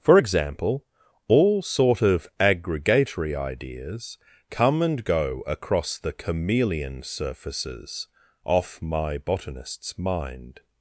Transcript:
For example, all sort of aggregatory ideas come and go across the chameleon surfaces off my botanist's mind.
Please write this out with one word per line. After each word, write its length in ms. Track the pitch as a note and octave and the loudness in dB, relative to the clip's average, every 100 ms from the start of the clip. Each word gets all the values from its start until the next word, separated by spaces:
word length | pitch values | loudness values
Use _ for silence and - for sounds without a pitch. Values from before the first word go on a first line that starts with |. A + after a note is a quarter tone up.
For 160 | - | 8
example, 680 | F#3+ A2+ F2+ D2 D2 F2+ C3+ _ _ _ _ - | 8 8 0 -2 -4 -2 -4 _ _ _ _ 4
all 340 | B2 G3 G#3 | 6 6 2
sort 400 | - - B2+ A#2+ | -2 2 4 4
of 280 | G#2 F2+ - _ | 4 2 -2 _
aggregatory 960 | G2+ F2+ E2+ D#2 D2+ B2 C#3 - D#2 | 2 2 -2 -2 2 2 2 -2 -4
ideas 800 | C#2+ C2+ C2 C2 B1+ C#2 A2+ - - _ _ _ | -4 -6 -8 -10 -10 -10 -10 -12 -18 _ _ _
come 320 | - B2 D#3 | 0 2 2
and 220 | E3 C#3+ | 0 -2
go 400 | G#2+ E2 C#2+ C2 | 0 0 0 -4
across 540 | - D2+ - F#2 - - | -6 -6 0 0 0 -6
the 140 | D#2+ | -8
chameleon 920 | - - E2 E2+ B2 A#2 D#2+ C2+ C2 | -6 -4 -4 0 0 0 -2 -6 -10
surfaces 1040 | B1+ - C#2 B1+ C#2+ - C2+ A#1+ - - - _ _ _ | -12 -6 -6 -6 -10 -8 -8 -10 -12 -14 -14 _ _ _
off 340 | - F2+ - - | 0 0 0 -10
my 360 | D#2+ D#2+ D2+ D2 | -4 -2 -2 -4
botanist's 800 | E2+ F#2 - C2 - - - - | -2 -4 -4 -12 -14 -14 -14 -6
mind. 640 | F2+ F2+ C2+ B1+ B1 - _ _ | -4 -2 -4 -10 -16 -20 _ _